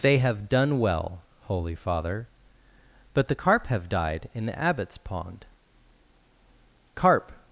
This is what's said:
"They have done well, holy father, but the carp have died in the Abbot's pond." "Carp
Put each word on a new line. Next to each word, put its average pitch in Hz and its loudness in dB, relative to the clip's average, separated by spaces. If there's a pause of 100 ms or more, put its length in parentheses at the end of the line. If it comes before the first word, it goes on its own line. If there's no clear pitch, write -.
"They 139 6
have 113 0
done 135 2
well, 87 0 (200)
holy 85 -2
father, 90 -4 (880)
but 135 2
the 131 0
carp 196 2
have 92 -2
died 80 -2
in 110 -6
the 113 -6
Abbot's 139 -4
pond." 90 -10 (1500)
"Carp - 2 (200)